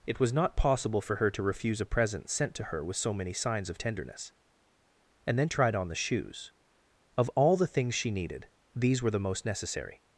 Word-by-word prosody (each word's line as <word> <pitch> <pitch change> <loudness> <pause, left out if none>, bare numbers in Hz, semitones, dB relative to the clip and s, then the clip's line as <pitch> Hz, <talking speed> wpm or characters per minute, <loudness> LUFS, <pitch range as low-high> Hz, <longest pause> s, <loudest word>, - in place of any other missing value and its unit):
It 115 - -4
was 125 -2 +3
not 160 +5 +2
possible 125 -7 +2
for 105 +1 -2
her 105 0 +4
to 100 - -5
refuse 110 +3 -1
a 105 - -1
present 110 -4 0
sent - - 0
to - - -6
her - - -5
with 90 +3 -5
so 115 - +1
many 95 -2 -5
signs 110 -6 -1
of 85 - -8
tenderness. 110 -5 -6 0.9
And 120 - +1
then 145 +3 +4
tried 135 -9 +3
on 95 -3 -1
the 80 - -8
shoes. - - -3 0.6
Of 125 -1 +3
all 155 +7 +6
the 185 -1 +3
things 125 -5 0
she 120 - +1
needed 95 -6 -6 0.3
these 125 +1 +3
were 115 - +3
the 105 - +1
most 95 -1 -3
necessary. - - -5
115 Hz, 210 wpm, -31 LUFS, 100-125 Hz, 0.9 s, all